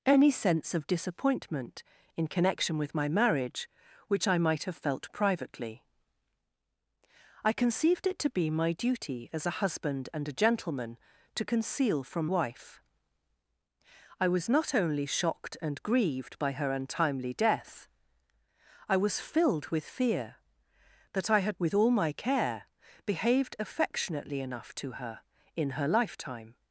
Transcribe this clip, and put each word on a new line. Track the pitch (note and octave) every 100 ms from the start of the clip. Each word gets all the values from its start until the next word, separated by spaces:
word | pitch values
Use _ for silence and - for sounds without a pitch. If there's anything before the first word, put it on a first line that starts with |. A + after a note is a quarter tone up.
Any | - C#4 D4
sense | - G3+ D#3+ -
of | E3 -
disappointment | F3 - - C4+ C4+ - D3+ B2 - - _ _ -
in | D#3+
connection | - F#3 - - D#3
with | D3
my | D#3 D3
marriage | F3 A#3 D3 B2 - - _ - - _
which | G3 G#3
I | F3
might | E3 D#3+
have | -
felt | E3+ D3+ C3+ -
privately | - G#3 F3+ B2+ - A#2 A2 _ _ _ _ _ _ _ _ _ _ _ _ _ _ - -
I | G#3+
conceived | - A#3+ - D#4+ F4 F#4
it | -
to | C#4
be | - D#3
my | D#3 E3
duty | E3+ A#3+ B3 - B2 A#2
as | D#3+
a | E3+ -
husband | F#3+ - D3 C#3 B2+
and | D3+ D3
a |
gentleman | C3 A3 A#3 - C#3 A#2 A#2 _ _ _
to | -
conceal | G3+ A#3 A3 - B3+ D3+
from | C3 E3+ D#3
wife. | F#3 B2 - - - _ _ _ _ _ _ _ _ _ _ _ - - -
I | F#3
was | F3+ G3
not | C#4 D#4
only | B3+ E3+ D3 C#3+
shocked | - E3+ - - -
and | D#3 C#3+
grieved | - B3+ F#3+ C3 - -
by | C#3+
her | C3 C#3
untimely | C3+ C3+ - D#3+ C3+ B2+
death | B2 A3 C#3 - - - _ _ _ _ _ _ _ _ - -
I | F#3+
was | G3+ -
filled | - D#4 E4+ D#3+ -
with | D#3+ -
fear | - B3+ E3 A2 - _ _ _ _ _ _ _
that | F#3+ F#3
I | G#3+
had | F#3+ -
with | E3+
all | G3+ A3+
my | A#3+ D#3+
care, | - A#3 C4+ C#3 A2 - _ - -
behaved | - F3 A3+ B3+ C4+ -
affectionately | G#3+ - - - - D3+ - C#3
enough | C3 B2 - -
to | C#3
her | A#2 A#2+ A2 _ _ _
in | - C#3+
her | B2+ C#3+
lifetime. | G#3+ A3 - - A#2+ A2+ _ _